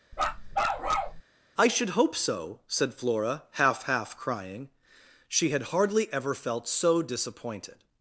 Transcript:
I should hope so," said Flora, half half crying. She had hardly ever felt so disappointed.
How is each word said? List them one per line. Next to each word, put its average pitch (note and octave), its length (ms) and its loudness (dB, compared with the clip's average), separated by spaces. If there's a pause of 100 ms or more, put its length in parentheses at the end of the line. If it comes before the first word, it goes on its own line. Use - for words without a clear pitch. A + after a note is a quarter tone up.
(1600)
I A#3 100 8
should A#3 220 0
hope A#3 240 4
so," G2 520 -4
said B2+ 260 0
Flora, A#2+ 600 -2
half C#3 320 4
half A#2+ 300 -2
crying. G#2+ 540 -6 (580)
She - 220 2
had C#3 240 -2
hardly G3+ 400 2
ever C3+ 220 -2
felt A#2+ 340 -4
so E3+ 320 4
disappointed. A#2+ 800 -8 (220)